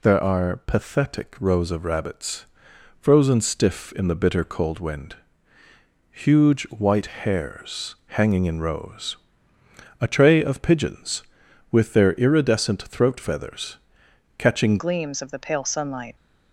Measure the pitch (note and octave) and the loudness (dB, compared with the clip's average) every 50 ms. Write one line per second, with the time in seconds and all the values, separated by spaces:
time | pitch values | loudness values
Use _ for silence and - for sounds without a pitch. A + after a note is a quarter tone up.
0 | - A2 G2+ E2+ - F#2+ F#2+ F#2 F2+ F2+ F2+ - _ - - G#2+ - - - C#3+ | 6 4 4 4 2 0 0 0 0 -2 -4 -4 _ -2 -2 -2 -4 -2 -2 -2
1 | C#3 - - - - - - - F#2+ F#2+ F#2 F2 E2+ E2+ F2 D#2+ E2+ E2+ D#2+ D#2+ | -2 -2 -6 -12 -12 -12 -12 -4 0 2 2 2 0 -2 -4 -6 -4 -4 -4 -4
2 | D#2 - - _ - - - - - _ _ _ _ - - - - - _ _ | -4 -8 -12 _ -12 -12 -12 -12 -14 _ _ _ _ -20 -20 -20 -20 -20 _ _
3 | - C#3+ C#3+ D3+ C#3 C3+ C3 A2+ A2 - - - - F#2+ - - - - - - | 4 6 6 6 6 4 2 2 0 -2 -2 2 0 0 0 -2 -16 -12 -6 -4
4 | F#2+ F2+ E2 F2 G2 F2+ - F2+ E2 - - - E2+ D#2+ D#2+ - E2 D#2 D2+ C#2+ | -2 -2 0 0 0 0 0 0 -4 -4 -4 -4 -4 -4 -4 -6 -8 -8 -8 -8
5 | C#2 - - - _ _ _ _ _ _ _ _ - _ - _ _ _ _ _ | -12 -18 -20 -20 _ _ _ _ _ _ _ _ -20 _ -20 _ _ _ _ _
6 | _ _ _ - - C#3+ D3 D3+ D3+ D3 C#3+ C#3 - - A#2 A2 G#2 G2+ G2+ G#2+ | _ _ _ -4 2 4 4 6 6 4 2 0 -4 -14 -8 0 0 2 2 2
7 | G2 - - - - A2 G2 F2 D2+ B1 - - - - - - - - - _ | -2 -6 -14 -6 -4 -2 -2 -2 -4 -6 -12 -16 -16 -14 -12 -12 -12 -12 -14 _
8 | _ _ - - G#2+ G#2+ G2+ F2+ F#2 F2 D#2+ D#2+ D#2+ E2 D#2 - - - - - | _ _ -2 0 2 2 2 2 0 0 -2 -2 -4 -4 -4 -6 -10 -14 -16 -12
9 | - - - _ _ _ _ _ _ _ _ _ _ _ _ - - - - _ | -12 -12 -12 _ _ _ _ _ _ _ _ _ _ _ _ -20 -20 -20 -6 _
10 | A#2+ - - - C#3 D3+ E3 D#3 - - C3 - - - E3+ D3+ B2 D2 - - | -6 -2 4 6 6 8 8 6 2 0 -4 -4 2 2 2 2 2 -6 -6 -10
11 | _ - - - - _ _ _ _ _ _ _ _ _ - A2+ G#2+ - - A2 | _ -10 -10 -10 -10 _ _ _ _ _ _ _ _ _ 2 2 2 4 4 4
12 | G2+ F#2+ E2 - A#2+ C3+ D#3 D#3+ C3+ A#2 A2 G#2+ - - G2+ - - - - - | 4 4 4 2 0 2 2 2 2 2 0 0 0 -4 -4 -6 -8 -16 -2 0
13 | A#2+ C3 B2+ - - - D2+ D2+ C#2+ - - - - - - _ _ _ _ _ | 0 0 0 -4 -6 -6 -6 -6 -8 -12 -12 -12 -14 -14 -14 _ _ _ _ _
14 | _ _ _ _ _ _ _ - - B2 - - - G#2+ G#2+ F#2+ D#3+ F3 F3+ F3 | _ _ _ _ _ _ _ 0 0 0 0 2 0 0 0 0 0 -4 -6 -6
15 | D#3+ C#3+ C#3 - C3+ C3 - C3 - - D#3 C#3+ C3 - - D#3 D3 C#3 C3+ B2+ | -6 -8 -10 -12 -12 -12 -14 -14 -6 -4 -4 -4 -4 -4 -6 -6 -6 -6 -8 -10
16 | A#2+ A#2 A#2 _ _ _ _ _ _ _ | -12 -14 -18 _ _ _ _ _ _ _